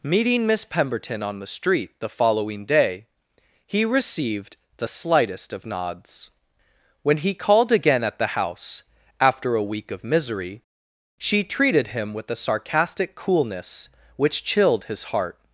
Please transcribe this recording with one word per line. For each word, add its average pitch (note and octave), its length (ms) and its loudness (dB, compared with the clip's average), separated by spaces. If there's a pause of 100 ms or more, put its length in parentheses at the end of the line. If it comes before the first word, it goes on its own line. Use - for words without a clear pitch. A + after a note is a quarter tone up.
Meeting A3+ 440 0
Miss A3 180 0
Pemberton A#2+ 560 -2
on G2+ 160 -6
the G2 100 -10
street D#3 520 -2
the A2 100 -8
following G#2+ 560 0
day, A2+ 400 2 (640)
he G#3+ 180 0
received D3 720 -2 (200)
the A#2 100 -4
slightest A#2+ 640 0
of G2+ 140 -10
nods. F2+ 640 -6 (720)
When D3+ 160 2
he F3+ 160 -2
called G#3+ 360 4
again C#3+ 320 4
at A2 160 -2
the A2 100 0
house, - 560 -4 (360)
after B2+ 360 2
a G#2+ 80 0
week G#2+ 280 -6
of F#2+ 100 -8
misery, A2 600 -2 (560)
she G#3 260 2
treated G3+ 440 2
him G#2+ 260 -6
with G#2+ 160 -10
a A#2 80 -4
sarcastic D#3+ 760 -2
coolness A#2+ 760 -2 (260)
which D3 300 0
chilled D#3+ 400 2
his - 260 -6
heart. F#2 280 -4 (140)